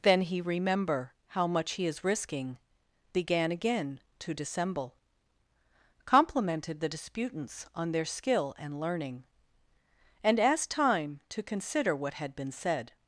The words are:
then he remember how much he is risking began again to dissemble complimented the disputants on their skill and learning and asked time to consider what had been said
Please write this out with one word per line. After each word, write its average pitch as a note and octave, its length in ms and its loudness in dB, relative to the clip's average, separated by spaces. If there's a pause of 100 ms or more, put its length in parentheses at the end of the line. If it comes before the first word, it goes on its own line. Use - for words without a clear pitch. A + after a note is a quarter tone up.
then F#3 180 8
he F3+ 200 -2
remember F3 720 0 (140)
how F3+ 200 0
much E3+ 260 0
he F#3+ 120 -2
is D#3+ 180 -2
risking C#3 540 -2 (560)
began E3+ 380 2
again F3 480 -2 (200)
to - 140 -6
dissemble D3+ 640 -4 (1080)
complimented F#3 760 2
the D#3+ 100 0
disputants D#3+ 760 -8 (100)
on E3+ 160 -2
their D#3+ 140 0
skill D#3+ 520 0
and C#3+ 220 -8
learning D3 460 -4 (1000)
and A3 160 6
asked C4+ 320 4
time E3 480 2 (100)
to G#3+ 140 -6
consider G#3 520 -2
what C#3 200 -4
had C#3 200 -8
been C3+ 160 -4
said D3 420 -2 (140)